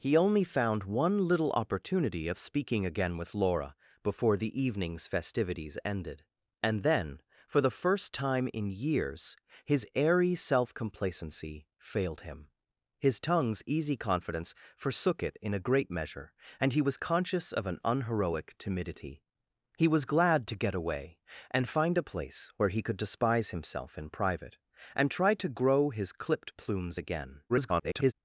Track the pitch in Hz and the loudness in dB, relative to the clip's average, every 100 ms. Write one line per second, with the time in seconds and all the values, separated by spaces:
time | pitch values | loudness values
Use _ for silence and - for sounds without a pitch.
0 | 139 151 190 208 180 139 117 107 98 107 | 4 4 6 4 2 0 2 0 0 0
1 | 165 202 175 175 156 - 110 95 - 185 | 2 2 2 2 2 0 0 -4 0 0
2 | 127 87 78 92 - 147 123 113 92 80 | 0 -2 -4 -2 -2 -2 0 0 0 0
3 | 90 85 87 104 95 87 71 - _ _ | -2 -2 -6 0 2 2 -2 -12 _ _
4 | 104 - 117 101 110 127 131 101 85 85 | -4 2 2 2 0 -2 -2 0 -4 -2
5 | - 92 - 127 92 82 78 - 101 98 | -2 -2 -2 -2 -2 -4 -6 -6 -4 -4
6 | 85 71 _ _ _ _ 110 110 139 143 | -6 -10 _ _ _ _ -2 0 2 0
7 | 80 69 _ _ _ 147 127 - 180 196 | -2 -10 _ _ _ 2 2 0 -2 0
8 | - - 135 131 127 113 104 95 143 139 | -2 -2 -2 0 -2 -2 -4 -4 0 0
9 | 71 69 - - _ - - 143 - - | -2 -2 -4 -4 _ -18 0 0 0 0
10 | 151 180 180 180 - 131 123 - 110 - | 2 4 2 2 4 4 2 -4 -6 -2
11 | 98 - 80 - 78 78 _ _ - 110 | -4 -2 -4 -4 -6 -10 _ _ -6 -2
12 | 90 76 - 73 73 _ _ _ _ _ | -2 -4 -10 -12 -16 _ _ _ _ _
13 | 139 120 - 170 120 107 - 151 147 131 | 0 2 0 2 2 0 -2 -2 -2 -2
14 | 110 90 - 82 85 - - _ 139 - | 0 0 0 -6 -6 -10 -16 _ -2 2
15 | 185 170 - - 107 101 90 135 - 85 | 2 0 -4 -4 -4 -2 2 2 2 -4
16 | 78 - - _ - - 135 131 139 135 | -4 -8 -16 _ -20 -2 0 2 2 0
17 | - 170 180 180 - - 95 87 - 131 | 0 0 0 -2 0 -2 -2 -2 0 0
18 | 113 110 92 80 - - - 92 87 78 | 0 0 2 0 -6 -8 -4 -4 -4 -8
19 | 71 69 _ _ _ _ _ - 160 156 | -12 -14 _ _ _ _ _ 2 4 4
20 | 131 151 180 156 117 101 107 90 82 73 | 2 4 4 4 0 -2 -2 0 -2 -4
21 | 78 - _ - - 131 127 156 165 170 | -6 -18 _ -20 -4 -2 0 0 2 0
22 | - 90 67 - - - 101 104 107 101 | -2 -6 -4 -6 -6 0 0 2 -2 0
23 | 104 - 117 117 107 87 - 69 64 - | 0 2 2 2 0 0 -2 -2 -6 -10
24 | 78 - 95 87 64 - _ _ - - | -10 -2 0 0 -8 -18 _ _ -8 0
25 | 139 - 190 214 175 117 131 135 147 110 | 0 2 2 2 -2 2 4 4 2 0
26 | 95 - - 156 - - - 98 90 85 | -4 -4 -2 -2 -2 -12 -4 -2 -2 -6
27 | 82 82 65 69 _ 123 131 85 - - | -4 -6 -6 -16 _ 0 2 0 0 2
28 | 139 - | 0 2